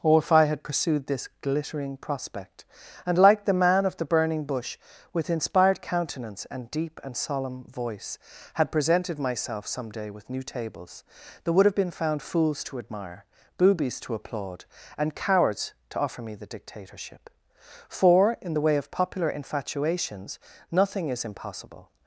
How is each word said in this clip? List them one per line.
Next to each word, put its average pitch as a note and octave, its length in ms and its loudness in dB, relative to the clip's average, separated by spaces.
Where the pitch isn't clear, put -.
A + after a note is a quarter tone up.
Oh, D#3+ 140 6
if D#3 140 2
I D#3+ 140 8
had D3+ 180 -2
pursued D3 420 -2
this - 240 -4
glittering C#3 540 -4
prospect, - 680 -10
and, F3 140 2
like G3+ 260 8
the G3 80 4
man F#3 320 4
of F#3 120 -2
the D#3+ 80 -4
burning D#3+ 400 2
bush, C3+ 320 -4
with E3 160 -2
inspired F#3 500 2
countenance C3+ 720 -6
and B2 220 -8
deep D#3+ 320 -6
and C3 120 -10
solemn C3 500 -6
voice, A#2+ 520 -6
had D#3 160 2
presented D#3+ 480 0
myself B2 480 -4
some A2+ 240 -8
day G#2+ 180 -8
with G#2 200 -14
new C3 120 -6
tables, A2 600 -10
there E3+ 100 0
would F#3+ 140 6
have G3 80 2
been F#3 160 0
found D#3 320 -2
fools D#3+ 400 0
to - 160 -8
admire, G2+ 460 -10
boobies E3+ 400 4
to - 160 -6
applaud, G2 500 -8
and D3+ 180 -2
cowards D#3+ 580 0
to - 80 -4
offer C3+ 240 -4
me A2 120 -8
the G#2 120 -12
dictatorship; - 840 -14
for, F#3+ 500 6
in E3 140 -6
the D3+ 80 0
way D3+ 160 4
of C#3+ 160 -4
popular F3+ 380 -2
infatuations, C#3+ 1080 -4
nothing F3+ 380 0
is B2+ 160 -4
impossible. - 680 -12